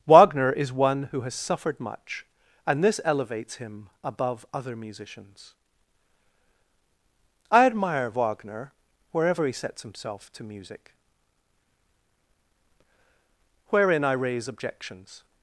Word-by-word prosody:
Wagner 150 -5 +10
is 140 -2 -4
one 135 0 +1
who 135 - -5
has 125 -1 -8
suffered - - -4
much, - - -10 0.4
and 150 +7 +1
this 215 0 +3
elevates 135 -8 -3
him 105 -4 -15
above 125 -3 -5
other 130 -4 -8
musicians., 105 -2 -16 2.0
I 240 +4 +9
admire 180 - -1
Wagner 110 +1 -5 0.4
wherever 165 0 +1
he 135 - -1
sets - - -9
himself 105 -2 -12
to - - -15
music, 105 -4 -17 2.7
Wherein 190 -8 +4
I 135 -1 +2
Raise 125 -3 -3
Objections. 95 0 -12
130 Hz, 105 wpm, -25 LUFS, 110-150 Hz, 2.7 s, Wagner